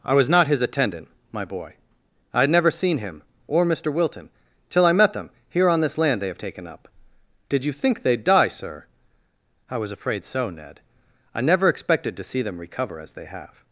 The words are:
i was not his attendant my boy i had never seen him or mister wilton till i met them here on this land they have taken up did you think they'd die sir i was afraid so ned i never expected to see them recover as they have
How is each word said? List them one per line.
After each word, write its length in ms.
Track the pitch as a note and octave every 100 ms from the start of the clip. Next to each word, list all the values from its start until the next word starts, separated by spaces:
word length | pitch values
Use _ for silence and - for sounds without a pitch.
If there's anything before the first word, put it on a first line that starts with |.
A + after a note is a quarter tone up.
i 120 | -
was 140 | C#3 B2+
not 180 | F3 D3
his 160 | C#3
attendant 460 | A#2+ - A#2+ E2+ D#2+ _ _
my 140 | A2
boy 300 | F#2 F#2+ D#2 - _ _ _ _ _
i 80 | A#2+
had 80 | C#3
never 220 | E3+ E3
seen 260 | - F#3 D3
him 260 | G#2 D#2 _ _ -
or 180 | D#3
mister 260 | F3 D#3+ D#3
wilton 380 | C#3+ E3 - D#2+ _ _ _ _
till 160 | F3+
i 80 | F3
met 200 | F3 G#3
them 180 | G#2+ C#3+ _ _
here 200 | E3+ F#3
on 120 | E3
this 160 | D#3 D#3+
land 240 | D#3+ A2
they 80 | F#2+
have 100 | F2
taken 300 | G2+ - F2
up 200 | D#2 - - - _ _ _ _
did 160 | C#3
you 80 | C#3
think 300 | C#3 C4 A#3
they'd 200 | C3 A#2
die 260 | A2 F#3+ A2
sir 360 | - F#2 D2+ - _ _ _ _ _ _ _ _
i 80 | B2+
was 120 | G#2
afraid 320 | G2+ C3 G#2+
so 280 | - C3+ A#2
ned 300 | D#2+ D2 - _ _ _ _ _
i 80 | -
never 260 | C3 F3+ F#3
expected 480 | - - D#3+ A#2+
to 80 | F#2
see 200 | F#2 C3
them 160 | G#2+ F2
recover 400 | E2+ - A#2+ E2
as 140 | D#2
they 120 | -
have 380 | E2 F#2 D2+ _ _